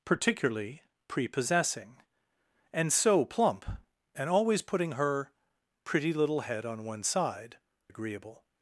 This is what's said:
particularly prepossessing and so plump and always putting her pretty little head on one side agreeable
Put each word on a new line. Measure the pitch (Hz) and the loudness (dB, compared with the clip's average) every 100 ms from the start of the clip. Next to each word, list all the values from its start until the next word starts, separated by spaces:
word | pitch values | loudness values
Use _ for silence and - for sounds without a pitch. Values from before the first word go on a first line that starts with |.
particularly | - 175 - 226 135 110 104 143 _ _ - | -2 0 2 2 0 -2 -6 -12 _ _ -6
prepossessing | - 120 - 123 175 - - 101 127 _ _ _ _ _ _ _ | -4 -2 -2 2 2 0 -6 -12 -20 _ _ _ _ _ _ _
and | 165 160 | -2 0
so | - 226 190 | 4 6 4
plump | 123 - 220 95 - - _ _ _ | 2 2 2 2 -8 -10 _ _ _
and | - 143 | -8 2
always | 190 220 208 | 2 4 0
putting | - 185 170 | 0 -2 -2
her | 131 143 139 139 _ _ _ _ _ | 0 0 0 -4 _ _ _ _ _
pretty | - 165 156 | -2 0 0
little | 156 151 151 | 2 2 0
head | 120 110 | -2 -6
on | 117 110 | -6 -8
one | 110 107 | -8 -6
side | 101 190 156 101 117 - _ _ _ | -2 0 -2 -4 -14 -20 _ _ _
agreeable | - 110 101 110 113 _ _ | -10 -8 -8 -12 -20 _ _